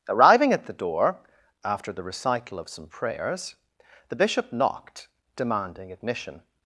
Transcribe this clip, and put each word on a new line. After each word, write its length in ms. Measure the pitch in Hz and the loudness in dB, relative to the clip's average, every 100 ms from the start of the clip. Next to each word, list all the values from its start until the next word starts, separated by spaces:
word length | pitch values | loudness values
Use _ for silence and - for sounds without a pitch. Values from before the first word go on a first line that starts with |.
| - | -4
Arriving 440 | 104 143 240 285 | 8 8 10 6
at 120 | 202 | 0
the 80 | - | -4
door, 420 | 101 92 80 135 185 _ _ _ _ | -6 -4 2 0 0 _ _ _ _
after 280 | 101 101 - | -6 -6 -6
the 120 | 92 | -10
recital 560 | 90 - 131 123 120 92 | -10 -6 -2 -2 -6 -12
of 80 | 80 | -12
some 200 | - 80 | -16 -18
prayers, 680 | - 120 - 95 180 - - _ _ _ - _ | -8 -8 -6 -6 -8 -12 -18 _ _ _ -20 _
the 60 | |
Bishop 360 | - 202 - - | -2 0 0 -6
knocked, 560 | 120 131 - - - - _ _ | 0 0 -2 -16 -20 -20 _ _
demanding 560 | - 120 107 92 87 95 | -6 -2 -2 -4 -12 -16
admission. 500 | 92 110 120 - 76 _ _ | -10 -8 -8 -10 -16 _ _